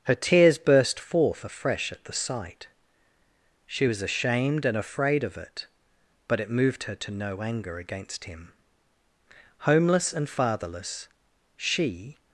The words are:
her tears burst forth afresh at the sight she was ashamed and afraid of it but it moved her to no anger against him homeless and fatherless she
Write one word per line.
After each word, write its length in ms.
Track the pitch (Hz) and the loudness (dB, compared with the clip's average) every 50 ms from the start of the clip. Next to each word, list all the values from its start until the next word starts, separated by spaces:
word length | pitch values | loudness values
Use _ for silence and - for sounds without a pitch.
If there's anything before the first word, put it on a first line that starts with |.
| _ | _
her 120 | - 127 | 0 0
tears 420 | - - - 180 175 170 165 147 | 0 2 4 8 8 8 8 8
burst 420 | - - - 139 135 123 - - - | 6 4 6 6 6 6 4 -4 -8
forth 460 | - - - 170 151 110 92 - - | -8 -2 2 2 2 2 0 -4 -12
afresh 460 | 104 - - - 139 110 - - - | -16 -16 -6 -4 -4 -4 -4 -6 -8
at 140 | - - _ | -10 -12 _
the 80 | - - | -8 -8
sight 560 | - - - 131 120 90 82 - _ - - _ _ _ _ _ _ _ _ _ _ _ _ _ _ _ _ _ _ _ | -6 -6 -6 -6 -8 -8 -12 -14 _ -20 -20 _ _ _ _ _ _ _ _ _ _ _ _ _ _ _ _ _ _ _
she 180 | _ - - 139 | _ -2 0 2
was 180 | 123 110 98 | 2 2 0
ashamed 640 | 98 - - - - 127 120 123 131 139 151 156 - | -4 -4 -4 -2 0 0 0 0 0 0 -2 0 0
and 140 | 127 110 | 0 -2
afraid 460 | 110 101 - - - 139 143 147 147 131 | -2 -4 -6 -4 -2 0 2 2 0 0
of 120 | 95 - | -4 -6
it 320 | - 87 - _ - - _ _ _ _ _ _ _ _ _ _ _ _ | -10 -16 -12 _ -16 -16 _ _ _ _ _ _ _ _ _ _ _ _
but 140 | - 120 107 | -2 -2 -2
it 100 | 107 101 | 0 -2
moved 340 | 117 123 131 135 123 - - | 0 2 2 2 0 -2 -10
her 120 | 107 101 | -10 -10
to 160 | - - - | -10 -10 -8
no 300 | 104 101 104 101 95 98 | -6 -6 -4 -6 -4 -4
anger 360 | 107 113 117 113 98 90 85 | -6 -4 -4 -6 -6 -8 -10
against 460 | 87 87 - 101 95 98 - - - - | -10 -10 -10 -10 -10 -10 -12 -14 -12 -12
him 300 | 92 82 78 85 85 _ _ _ _ _ _ _ _ _ _ _ _ _ _ _ _ - - - _ _ | -14 -14 -16 -16 -20 _ _ _ _ _ _ _ _ _ _ _ _ _ _ _ _ -20 -20 -20 _ _
homeless 560 | _ - 156 147 160 170 170 180 180 - - - | _ 2 4 4 4 6 4 4 2 0 -2 -2
and 160 | 160 147 - | -4 -4 -4
fatherless 800 | - - 131 117 110 104 - 87 85 87 90 - - - - _ _ _ _ _ _ _ _ _ _ | 0 0 0 0 0 -2 -6 -10 -10 -10 -10 -10 -12 -12 -14 _ _ _ _ _ _ _ _ _ _
she 600 | - - - - - 170 123 90 85 98 131 151 _ _ _ | -8 -4 -4 -2 0 0 -2 -2 -6 -12 -16 -18 _ _ _